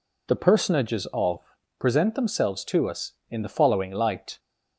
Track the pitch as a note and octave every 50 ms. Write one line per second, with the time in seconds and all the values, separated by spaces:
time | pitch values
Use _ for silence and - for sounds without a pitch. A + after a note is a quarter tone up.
0 | _ _ _ _ _ - - - - F3+ G#3+ G#3 - - F3 D3 A#2+ G#2+ A#2 G2+
1 | - - - A#2+ G2+ F2+ F2 - _ _ _ _ _ _ _ _ - B2+ A#2 C#3+
2 | F3+ A3 A3 - B3+ A3 - - B2+ G2+ F#2+ - - - - E3+ B2+ - - -
3 | - - _ _ _ _ A#2 A2+ G2+ G#2 - - D3+ C3+ A2 F#2+ F#2+ F#2 F#2+ G2+
4 | A2+ A2 G2 F2+ _ - - _ _ _ _ _ _ _ _